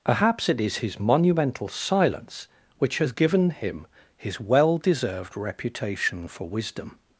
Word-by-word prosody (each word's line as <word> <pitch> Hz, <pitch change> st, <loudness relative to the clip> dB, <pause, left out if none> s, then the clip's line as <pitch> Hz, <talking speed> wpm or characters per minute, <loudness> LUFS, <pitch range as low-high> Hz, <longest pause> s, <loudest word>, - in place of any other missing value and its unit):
Perhaps 225 Hz, +2 st, +2 dB
it -, -, +2 dB
is 105 Hz, -3 st, -1 dB
his 110 Hz, -4 st, -5 dB
monumental 140 Hz, -, +3 dB
silence 185 Hz, -, -1 dB, 0.3 s
which -, -, 0 dB
has -, -, +1 dB
given 175 Hz, +7 st, +3 dB
him 150 Hz, -, -8 dB, 0.3 s
his -, -, -7 dB
well 145 Hz, +9 st, +4 dB
deserved 100 Hz, -, -2 dB
reputation 100 Hz, -4 st, -4 dB
for 85 Hz, -, -11 dB
wisdom. 105 Hz, +4 st, -7 dB
125 Hz, 135 wpm, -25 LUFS, 100-165 Hz, 0.3 s, well